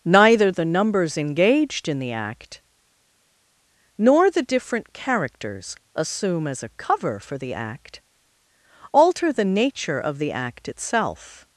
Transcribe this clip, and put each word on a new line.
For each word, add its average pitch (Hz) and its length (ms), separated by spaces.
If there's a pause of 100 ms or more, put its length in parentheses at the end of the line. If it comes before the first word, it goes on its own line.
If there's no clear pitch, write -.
Neither 208 480
the 175 140
numbers 185 500
engaged 180 720
in 143 120
the 127 120
act, 110 500 (1300)
nor 302 360
the 339 100
different 247 500
characters 120 840 (180)
assume 160 540
as 131 160
a 113 60
cover 190 500
for 139 200
the 131 160
act, 110 480 (920)
alter 330 400
the 214 140
nature 190 540
of 143 180
the 147 140
act 123 360
itself. - 760 (120)